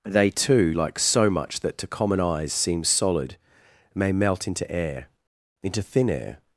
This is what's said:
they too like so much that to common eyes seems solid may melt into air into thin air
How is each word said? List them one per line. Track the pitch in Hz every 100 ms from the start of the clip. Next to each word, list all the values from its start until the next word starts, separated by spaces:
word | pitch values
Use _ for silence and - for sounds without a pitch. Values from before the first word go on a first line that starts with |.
they | 104 101 101
too | - - 127 85
like | 82 80 -
so | - 123 107
much | 87 - -
that | 82 -
to | 98
common | - 104 95
eyes | 87 78 78
seems | - - 85 80
solid | - 95 85 67 - _ _ _ _ _ 95
may | 98
melt | 95 101 92 -
into | 90 87
air | 87 82 65 64 _ _ _ _ _
into | 95 104
thin | 98 135 123
air | 71 52 - _